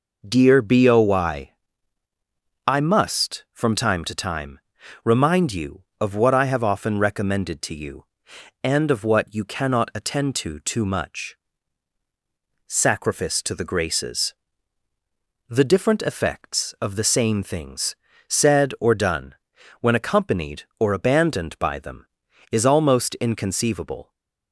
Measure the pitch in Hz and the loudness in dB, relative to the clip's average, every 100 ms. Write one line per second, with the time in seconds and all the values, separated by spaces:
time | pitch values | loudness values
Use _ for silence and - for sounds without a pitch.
0 | _ _ 101 123 127 135 104 127 123 117 | _ _ -2 4 6 6 4 6 6 6
1 | 104 95 85 73 67 _ _ _ _ _ | 6 2 0 -4 -12 _ _ _ _ _
2 | _ _ _ _ _ _ - 139 151 208 | _ _ _ _ _ _ -2 0 2 0
3 | 95 - - - _ - 117 107 117 90 | 0 -4 -6 -8 _ -4 -2 0 0 -2
4 | 80 - 95 80 69 69 _ _ - - | -4 -6 -6 -6 -8 -16 _ _ -20 -6
5 | 117 117 147 180 165 95 71 - _ _ | 0 2 4 2 0 -4 -8 -12 _ _
6 | 107 101 123 131 135 131 110 101 110 104 | -4 2 2 4 0 0 0 0 -2 0
7 | 104 - 98 98 87 78 - 76 73 76 | 0 -2 -2 -2 -4 -8 -10 -10 -12 -14
8 | _ _ _ - - _ 131 143 151 117 | _ _ _ -20 -20 _ -2 0 2 0
9 | 110 110 - 107 104 - 135 123 113 - | 2 2 0 -8 -8 -4 0 0 -2 -6
10 | - 143 139 - 82 76 - 120 98 95 | -6 -4 -2 -4 -8 -8 -6 -2 -2 -2
11 | 71 - - - _ _ _ _ _ _ | -6 -10 -14 -16 _ _ _ _ _ _
12 | _ _ _ _ _ _ _ - 135 104 | _ _ _ _ _ _ _ -2 0 0
13 | - - 85 - - 87 87 92 82 - | -2 -4 -6 -6 -6 -8 -4 -4 -2 -4
14 | 62 60 - _ _ _ _ _ _ _ | -6 -6 -6 _ _ _ _ _ _ _
15 | _ _ _ _ _ 117 135 190 - 220 | _ _ _ _ _ 0 4 4 2 0
16 | 147 - 95 - _ - - - 110 98 | -2 -2 -4 -4 _ -6 -6 -6 -6 -2
17 | 107 139 113 104 92 92 67 - - - | 0 2 2 0 -4 -8 -10 -8 -8 -8
18 | _ _ _ - 147 143 139 120 117 107 | _ _ _ 2 4 4 2 0 0 2
19 | 98 78 65 _ _ _ - - 120 117 | 0 -2 -8 _ _ _ -20 -2 0 0
20 | - 208 202 95 76 73 - _ 107 98 | 2 -2 0 -4 -4 -10 -18 _ 0 2
21 | 123 143 165 98 80 - 80 73 - 62 | 2 2 2 -2 -8 -4 -4 -4 -12 -16
22 | _ _ _ _ _ 113 123 147 151 127 | _ _ _ _ _ 0 4 4 4 2
23 | - - 120 113 101 - 117 101 80 64 | 0 -4 -4 -2 -4 -2 -4 -4 -8 -10
24 | - _ _ _ _ | -12 _ _ _ _